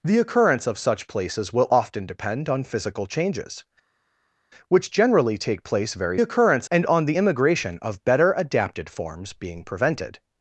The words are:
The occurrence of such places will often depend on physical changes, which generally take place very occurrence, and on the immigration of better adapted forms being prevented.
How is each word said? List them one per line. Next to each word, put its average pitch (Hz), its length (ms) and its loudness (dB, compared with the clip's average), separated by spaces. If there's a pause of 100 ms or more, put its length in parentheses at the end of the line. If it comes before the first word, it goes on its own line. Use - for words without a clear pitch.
The 196 140 2
occurrence 226 480 2
of 110 140 -2
such - 280 0
places 98 460 -4
will 123 160 4
often 113 380 0
depend 110 420 -6
on 135 140 -2
physical 104 420 -4
changes, 160 580 -4 (1040)
which 180 220 2
generally 180 460 4
take 104 260 -4
place 104 300 -2
very 90 260 -2
occurrence, 180 540 2
and 175 140 2
on 160 200 2
the 156 120 0
immigration 143 680 0
of 107 240 -8
better 147 320 4
adapted 107 500 -2
forms 85 460 -10
being 87 320 -12
prevented. 101 540 -4 (220)